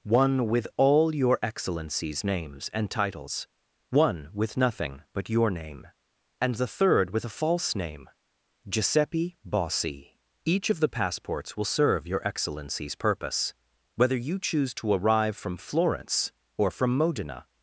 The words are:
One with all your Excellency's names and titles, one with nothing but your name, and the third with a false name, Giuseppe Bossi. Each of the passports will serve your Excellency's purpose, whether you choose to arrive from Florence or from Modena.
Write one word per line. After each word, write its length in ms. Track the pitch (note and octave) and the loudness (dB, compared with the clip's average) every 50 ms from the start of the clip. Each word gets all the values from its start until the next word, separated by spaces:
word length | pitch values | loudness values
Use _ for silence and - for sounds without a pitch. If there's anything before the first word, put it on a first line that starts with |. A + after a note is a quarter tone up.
| _ | _
One 440 | G#2+ A2 B2+ C3+ C3+ C3+ C3 A#2+ | 4 4 6 6 4 4 2 2
with 200 | G#2+ A2+ A#2+ A2 - _ | 2 2 0 0 -2 _
all 360 | - C3+ C#3 C#3+ D3+ D#3+ D#3+ D#3 | 4 6 6 8 6 4 4 2
your 240 | D3 C3 B2 B2+ - - | 2 4 2 4 2 0
Excellency's 800 | A2 - - - G2 F2 E2 D#2 D#2 - - E2 D#2 D2+ - - | -4 -4 -4 -4 -4 -4 -4 -4 -4 -6 -4 -4 -4 -4 -2 -2
names 480 | G2+ G2 F2+ E2 D2 C#2 C#2 - - - | -2 -2 -2 -4 -6 -10 -12 -12 -6 -4
and 160 | A2 A2 G2 | -4 -4 -2
titles, 580 | - A2+ G#2 G2 - D#2 C#2 C#2+ - - - _ _ _ _ _ _ _ _ _ | 0 -2 -2 -2 -2 -8 -10 -8 -8 -8 -10 _ _ _ _ _ _ _ _ _
one 400 | A#2+ C#3 D#3+ C3+ F#2+ D#2+ C#2+ D2+ G2+ | 4 4 4 4 2 -2 -8 -10 -2
with 240 | G2+ A2 A2 - | -2 -2 -2 2
nothing 460 | B2+ B2+ B2 - - D#2+ C#2 C#2 C2+ - _ _ | 2 2 2 2 -2 -6 -6 -6 -12 -18 _ _
but 160 | G2+ G2 - | -6 -4 0
your 220 | A2 A2+ A2+ G#2+ | 2 2 2 2
name, 340 | F#2 E2 D#2+ D#2 D2 C2 - - _ _ _ _ _ _ _ _ _ _ | 0 -2 -6 -10 -12 -14 -16 -20 _ _ _ _ _ _ _ _ _ _
and 140 | B2 B2+ A#2+ | 0 0 0
the 100 | G#2+ B2+ | -2 -4
third 480 | A#2 - - G3 F#3+ D#3 G#2 F#2+ E2+ F#2+ | -4 0 2 4 6 6 4 4 2 0
with 100 | A2 - | -2 -2
a 60 | |
false 480 | A2 - - D#3 D#3+ E3+ F3 - - - | -4 -4 -2 0 0 0 0 0 -4 -2
name, 340 | G2 F2 D#2 D2+ C#2+ C2+ - _ _ _ _ _ _ _ _ _ _ _ G2+ | -2 -4 -4 -6 -12 -16 -20 _ _ _ _ _ _ _ _ _ _ _ -4
Giuseppe 680 | G2 A2 G2+ - - D3+ D3+ D3 - D#3+ E3+ F3+ _ _ _ | -2 -2 0 2 2 2 0 2 -2 -4 -4 -4 _ _ _
Bossi. 760 | F2+ F#2+ G2+ F2 D#2+ - - - D#2+ C#2+ C#2 C#2 _ _ _ _ _ _ _ _ | -2 0 0 0 0 -2 -4 -4 -4 -6 -8 -16 _ _ _ _ _ _ _ _
Each 240 | D#3+ F3 G3 - - | 0 0 0 2 0
of 100 | G3+ D#3 | 2 2
the 80 | D#3 | 2
passports 680 | C#3+ - A#2+ G2+ F2+ - - - - E2 D2+ D2 - - | 0 2 -2 -2 -2 -2 -6 -6 -6 -6 -4 -6 -8 -6
will 80 | G#2 G#2 | -6 -4
serve 420 | - - - D3 C3+ G2+ E2 D2+ | -2 0 2 2 2 2 0 -2
your 180 | F2 F#2 F#2+ - | -2 -4 -2 -2
Excellency's 680 | G#2 - - - F2 D2+ D2+ D2 C#2+ - - D2+ C#2+ - | -4 -4 -4 -6 -4 -6 -8 -8 -8 -8 -8 -8 -8 -8
purpose, 580 | _ - G#2+ G2 _ D2 C#2+ - - - - - _ _ _ _ _ _ _ _ | _ 0 0 0 _ -4 -6 -4 -4 -4 -4 -6 _ _ _ _ _ _ _ _
whether 180 | - B2 A#2+ C3 | 2 2 2 2
you 240 | B2 A#2+ C3+ F3+ G3 | -2 -2 -4 -4 -4
choose 340 | - - - D3+ C#3 B2+ - | -4 -2 0 0 0 0 -4
to 180 | - - G#2+ G2+ | -4 0 2 2
arrive 420 | F#2 F#2 G#2+ A2 A2 A2 G#2+ G#2+ | 4 4 4 4 4 2 0 -2
from 220 | - - G#2 F2+ | -4 -6 -6 -6
Florence 720 | F2 - - - D#3+ F3+ E3 F#2 B1+ C2+ - - - - - _ _ _ _ _ | -6 -8 -2 0 0 2 2 0 -2 -4 -4 -4 -4 -4 -4 _ _ _ _ _
or 140 | - G#2 F#2 | 0 0 0
from 260 | - - C3 B2 B2 | 2 0 0 2 2
Modena. 520 | C3+ D#3 F3 D3+ A2+ E2+ D2 C2 B1 - _ _ _ | 2 2 0 0 -2 -6 -6 -8 -12 -14 _ _ _